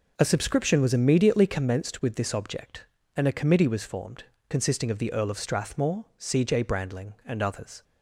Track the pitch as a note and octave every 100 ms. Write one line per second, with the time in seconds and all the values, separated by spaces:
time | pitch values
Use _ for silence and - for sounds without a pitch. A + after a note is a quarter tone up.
0 | _ - D3+ D#3+ - C4+ - D#3 B2+ B2
1 | B2+ E3 G#3+ G#3 G3 - C3 B2 - -
2 | B2+ A2+ A#2+ G#2+ G#2 - - - - _
3 | _ - C#3 - D3 F3 D3 G#2+ - G2
4 | G2+ B2 - _ _ C#3 - - A#2+ G#2
5 | A#2 A2 G#2 G#2 - G#2 G#2+ - C#3+ G3
6 | A3 _ - C3+ A#2+ B2+ A#2 G2 F#2+ F#2+
7 | G2+ G#2 - A2+ G2+ - G2 - _ _